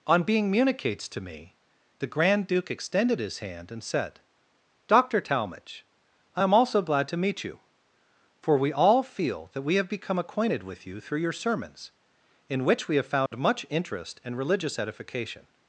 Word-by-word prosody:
On 170 +2 +6
being 215 0 +2
municates 255 - +1
to - - -8
me 85 -2 -14 0.4
the - - -3
Grand 190 +5 +3
Duke 180 0 0
extended 230 +4 0
his - - -5
hand 90 -3 -11
and 115 -1 -11
said, - - -4 0.7
"Doctor - - +6
Talmage, - - -4 0.5
I 185 - +2
am 195 +1 +4
also 235 -1 +6
glad 145 -6 0
to 170 - -4
meet 195 +3 -1
you, - - -10 0.8
for 155 -2 +4
we 140 +2 +1
all 200 - +6
feel 255 -8 -5
that 135 +1 -7
we 170 - +3
have 195 -2 +2
become 190 -2 -3
acquainted 195 - -1
with 95 -1 -13
you 95 +3 -11
through 150 - -4
your 165 0 -1
sermons, 230 0 -4 0.6
in 130 -2 -2
which 245 - +2
we 155 - +1
have 140 - +2
found 135 -4 0
much 240 - +1
interest 165 +4 -5
and 120 0 -7
religious 155 +2 -1
edification." - - -7
170 Hz, 175 wpm, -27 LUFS, 135-205 Hz, 0.8 s, On